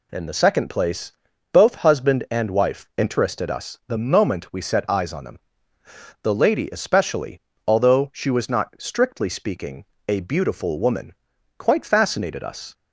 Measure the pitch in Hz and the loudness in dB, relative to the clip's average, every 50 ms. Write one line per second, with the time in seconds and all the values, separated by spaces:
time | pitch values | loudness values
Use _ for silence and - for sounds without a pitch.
0 | _ _ - 92 85 78 85 - - 196 - 156 113 - - 107 92 85 85 - | _ _ -10 -10 -8 -8 -2 2 2 2 2 2 -4 -2 -2 -2 -2 -2 -2 -6
1 | - - _ _ _ _ _ _ _ _ - 175 208 240 - - - 160 151 131 | -10 -16 _ _ _ _ _ _ _ _ 6 6 6 6 4 2 4 4 4 4
2 | 127 139 135 127 - _ 117 117 113 101 92 98 98 80 - - - _ _ - | 2 2 2 2 -2 _ -2 -2 -2 0 2 2 0 0 -2 -8 -16 _ _ -2
3 | 107 101 - 139 107 92 - - 92 78 71 62 - - - _ _ - 117 110 | -2 0 2 0 0 0 0 -6 -4 -4 -4 -6 -8 -12 -18 _ _ -6 -6 -4
4 | 113 127 156 202 214 143 98 85 - - - 95 87 - - 104 - - 98 95 | -2 2 4 4 4 2 0 -4 -6 -10 -10 -10 -6 -2 -2 -2 0 0 -2 -2
5 | 90 82 82 73 67 60 55 - _ _ _ _ _ _ _ _ _ - - - | -2 -4 -8 -12 -14 -14 -18 -20 _ _ _ _ _ _ _ _ _ -20 -20 -20
6 | - - - _ - 110 104 104 143 208 220 143 90 - - 90 - - - 151 | -20 -20 -20 _ -2 -2 2 4 2 2 2 0 -4 -6 -8 -12 -4 2 2 2
7 | 143 - - 92 76 - - - _ _ _ _ _ - 110 113 117 127 127 131 | 2 0 -6 -6 -8 -8 -12 -20 _ _ _ _ _ 2 2 4 6 4 4 4
8 | 143 139 _ - - 139 127 123 117 - 127 110 - - _ _ - - - - | 2 -4 _ -6 -2 0 0 0 -2 0 -2 -2 -2 -4 _ _ -14 -8 0 0
9 | 247 254 _ - 110 95 - - _ 110 90 - - 71 67 69 - _ _ _ | 0 0 _ -4 -4 -4 -4 -6 _ -8 -6 -6 -8 -10 -10 -14 -18 _ _ _
10 | _ - 104 98 87 90 139 175 190 123 92 - - 87 78 76 101 123 117 - | _ -4 -4 -4 -4 -4 -2 0 0 -2 -2 -2 -4 -4 -2 0 0 0 0 -2
11 | - - _ _ _ _ _ _ _ _ _ _ - - 277 339 - - - 214 | -6 -12 _ _ _ _ _ _ _ _ _ _ 0 2 2 2 0 0 2 2
12 | 220 - - - 98 80 71 69 - 50 - - - - - _ _ _ | 2 0 -2 -6 -6 -6 -6 -8 -10 -10 -12 -12 -18 -18 -20 _ _ _